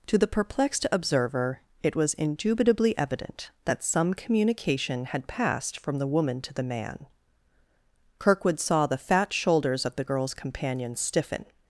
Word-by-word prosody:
To 215 - +4
the 215 - +4
perplexed 270 +8 0
observer 130 - 0 0.2
it 155 - +1
was 155 -1 +2
indubitably 225 +9 +2
evident 145 -2 -5
that - - -1
some 165 +3 +2
communication 190 - 0
had 130 +1 -6
passed 240 -2 -2
from 145 -2 -4
the 140 - -1
woman 140 -4 0
to - - -9
the 130 - -3
man. 120 -4 -7 1.1
Kirkwood 190 -5 +3
saw 160 -3 +3
the 130 -2 -1
fat 185 +8 +2
shoulders 140 -7 +2
of 125 - -4
the 135 - -4
girl's 135 -1 -2
companion 130 -3 -5
stiffen - - -1
150 Hz, 150 wpm, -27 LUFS, 130-195 Hz, 1.1 s, To